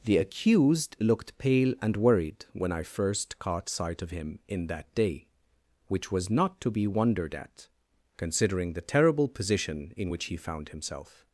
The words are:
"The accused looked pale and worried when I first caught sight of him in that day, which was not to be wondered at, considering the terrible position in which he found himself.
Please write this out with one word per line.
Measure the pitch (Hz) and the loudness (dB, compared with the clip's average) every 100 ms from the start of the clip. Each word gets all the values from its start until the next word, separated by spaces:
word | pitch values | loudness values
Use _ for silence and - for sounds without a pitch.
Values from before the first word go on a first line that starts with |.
"The | 110 95 | 4 2
accused | 95 - 220 220 135 165 - - | 2 0 4 6 6 2 -2 -2
looked | 110 113 - _ | 2 2 -2 _
pale | 135 131 131 - | 2 4 4 0
and | 107 | -2
worried | 101 117 107 78 - - | 2 4 4 0 -8 -16
when | - 90 | -4 -2
I | 82 | -2
first | 78 - 98 101 - - | -4 -2 -2 -2 -6 -8
caught | 98 87 - | -4 -4 -6
sight | - 85 85 | -6 -6 -6
of | 85 | -8
him | 85 78 - _ | -8 -8 -10 _
in | 98 | -6
that | 82 78 - | -4 -8 -6
day, | - 107 73 _ _ _ _ _ _ _ | 0 0 -2 _ _ _ _ _ _ _
which | 95 - | -4 0
was | 95 92 | -2 0
not | 117 185 - | 0 0 -2
to | 123 | -4
be | 107 104 | 0 0
wondered | 101 117 95 80 | 2 2 2 -4
at, | 73 - - - _ _ _ _ - | -8 -12 -18 -20 _ _ _ _ -8
considering | 85 - 107 92 87 | -4 0 0 0 -2
the | 82 | -6
terrible | - 143 160 147 139 | 0 4 4 4 -2
position | - 98 101 - 78 78 | -2 0 0 0 -6 -10
in | - 92 | -6 -4
which | 85 - | -4 -6
he | 85 | -8
found | - 78 76 | -8 -8 -10
himself. | 78 - 71 - - _ | -12 -10 -10 -12 -20 _